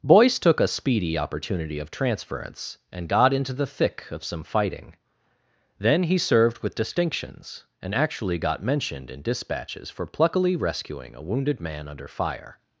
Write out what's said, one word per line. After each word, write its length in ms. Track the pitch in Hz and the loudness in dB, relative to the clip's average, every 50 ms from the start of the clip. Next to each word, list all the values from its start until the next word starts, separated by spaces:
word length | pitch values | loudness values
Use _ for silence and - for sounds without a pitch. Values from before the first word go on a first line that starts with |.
| - | 8
Boyce 360 | 131 165 202 240 254 - - | 10 10 10 10 6 4 4
took 200 | - 175 156 - | 4 4 4 4
a 80 | 107 | 2
speedy 480 | 92 - - _ 139 123 107 90 82 80 | 0 0 -2 _ 0 2 2 2 0 0
opportunity 600 | 78 76 - - 73 - - 101 87 80 78 76 | 0 -2 -2 -4 -8 -4 -4 -2 -2 -2 -4 -4
of 140 | 73 78 78 | -6 -6 -8
transference, 880 | - - 135 127 117 110 - - - - - - - - - - - _ _ _ | -6 -2 0 0 0 -2 -4 -8 -8 -8 -8 -10 -12 -12 -12 -12 -14 _ _ _
and 160 | - 87 87 | -8 -8 -4
got 260 | 80 98 107 123 131 135 | 0 4 4 6 6 4
into 200 | 135 135 - 127 | 2 -2 -4 -2
the 140 | 127 143 | -2 -4
thick 420 | - - - 156 - - - - - | -4 0 0 0 0 0 -6 -12 -10
of 140 | 82 80 - | -10 -10 -8
some 200 | - 87 80 76 | -8 -8 -8 -8
fighting. 520 | - - 107 104 95 76 - - 57 - _ _ _ _ _ _ _ _ _ _ _ _ _ _ _ _ | 0 0 0 2 0 -2 -6 -12 -18 -20 _ _ _ _ _ _ _ _ _ _ _ _ _ _ _ _
Then 260 | _ 98 113 139 175 185 | _ 2 4 4 4 2
he 140 | 156 185 | 2 0
served 420 | 175 - - 135 113 113 117 113 - | 0 2 4 4 6 6 4 2 -2
with 160 | - 101 - | -6 -4 -2
distinctions 920 | - 110 - - 175 175 165 - - - 65 - - - - - - _ _ _ _ - | -2 -4 0 0 0 0 0 -2 -6 -8 -10 -12 -16 -18 -18 -18 -18 _ _ _ _ -8
and 100 | 92 101 | -4 0
actually 440 | 120 151 156 - - 110 95 87 | 0 0 0 -2 -4 -2 -2 0
got 260 | 82 82 78 80 - 92 | 0 0 -2 -2 0 0
mentioned 480 | 117 143 151 - - - 67 67 62 | 0 0 0 -2 -4 -8 -8 -10 -10
in 100 | 64 71 | -12 -6
dispatches 680 | 71 113 123 - - - 78 67 60 - - - - - | -2 -2 -2 -2 -4 -6 -6 -6 -6 -8 -12 -12 -14 -14
for 180 | - - 90 | -8 -8 -8
pluckily 520 | - - - 156 165 - 190 185 180 185 147 | -8 0 0 0 2 2 0 0 0 0 0
rescuing 560 | 101 85 76 - - - 76 67 62 58 58 | 0 -2 -2 -4 -8 -10 -10 -10 -10 -14 -14
a 60 | 62 | -10
wounded 380 | 76 82 107 135 139 147 143 - | -6 -2 -2 0 0 0 -2 -2
man 280 | 85 80 78 76 73 | -4 -6 -6 -6 -8
under 200 | 73 73 67 69 | -8 -10 -10 -12
fire. 520 | - - - 92 80 - - - - - _ _ _ _ _ | -12 -4 -2 -2 -2 -2 -6 -10 -16 -20 _ _ _ _ _